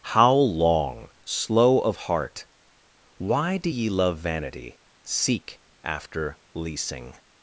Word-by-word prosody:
How 120 +3 +6
long, 85 - +2
slow 120 +4 +4
of - - 0
heart? - - -4 0.7
why 150 - 0
do 175 -2 -3
ye 120 -9 -1
love 90 -4 +1
vanity, 80 -7 -7 0.2
seek - - -1 0.2
after 80 -2 -6 0.2
leasing 75 -6 -6
90 Hz, 105 wpm, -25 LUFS, 80-125 Hz, 0.7 s, How